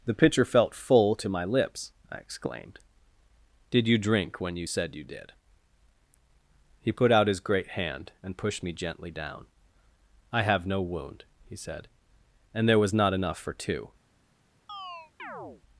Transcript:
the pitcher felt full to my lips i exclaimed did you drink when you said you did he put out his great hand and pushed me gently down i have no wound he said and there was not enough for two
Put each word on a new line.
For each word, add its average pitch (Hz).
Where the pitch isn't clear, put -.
the 117
pitcher 135
felt -
full 110
to -
my 90
lips -
i -
exclaimed -
did 120
you 113
drink 104
when 87
you 85
said 82
you 76
did 50
he 110
put 120
out 104
his 98
great 95
hand 80
and 92
pushed -
me 87
gently 82
down 76
i 117
have 98
no 95
wound 87
he 101
said -
and 113
there 110
was 104
not 101
enough 90
for -
two 71